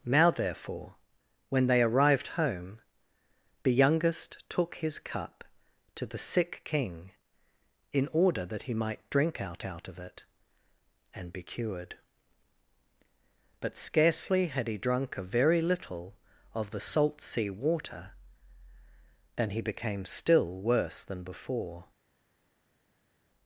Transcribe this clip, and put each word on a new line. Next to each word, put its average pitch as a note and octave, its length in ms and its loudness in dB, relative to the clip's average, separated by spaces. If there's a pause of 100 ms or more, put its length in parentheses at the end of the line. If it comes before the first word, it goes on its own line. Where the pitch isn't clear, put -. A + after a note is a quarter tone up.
Now D3+ 280 6
therefore, F2 640 -4 (540)
when C3 180 4
they B2 140 6
arrived C3+ 580 4
home, G2+ 400 -2 (840)
the B2+ 100 4
youngest D#3 640 2 (120)
took - 260 -2
his D#3 220 -4
cup - 460 -8 (500)
to - 140 -6
the - 100 -6
sick - 460 0
King F#2+ 480 -4 (800)
in C#3+ 180 2
order E3 340 2
that G#2+ 180 -6
he B2 100 -4
might A2 380 -4
drink D3+ 280 2
out F2+ 240 -6
out F2 240 -8
of F2+ 120 -12
it, - 260 -14 (880)
and F2+ 180 -10
be F2+ 120 -10
cured. G2 540 -6 (1600)
But A2+ 160 -4
scarcely E3+ 680 2
had C3 200 -2
he A2 100 -2
drunk B2+ 400 -2
a G2 60 -4
very C3 380 2
little G2+ 540 -4 (400)
of G#2+ 160 -2
the G#2 100 -4
salt D3+ 400 2
sea G#2+ 300 -2
water G#2 640 -4 (1200)
than A2 140 0
he G#2 120 -2
became G2+ 440 -4
still F#2+ 560 2
worse G#2+ 420 0
than F#2 200 -8
before. F2+ 640 -8 (1600)